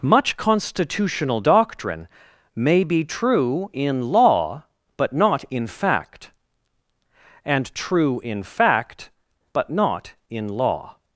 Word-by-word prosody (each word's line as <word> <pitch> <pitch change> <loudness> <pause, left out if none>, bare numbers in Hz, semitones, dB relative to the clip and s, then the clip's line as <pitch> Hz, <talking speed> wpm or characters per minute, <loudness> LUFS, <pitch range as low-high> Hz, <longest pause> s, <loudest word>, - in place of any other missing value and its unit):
Much 230 +6 +4
constitutional 180 - -1
doctrine 100 - +2 0.5
may 155 +11 +3
be 165 -2 0
true 180 - 0
in 130 -3 -2
law - - +4 0.3
but - - -1
not - - +2
in 120 -3 -4
fact, 90 - -3 1.1
and 140 -3 -1
true 150 -9 0
in 105 -4 -7
fact 100 - 0 0.4
but - - -1
not - - -1 0.2
in 110 -2 -7
law. 100 - -3
140 Hz, 110 wpm, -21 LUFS, 120-185 Hz, 1.1 s, Much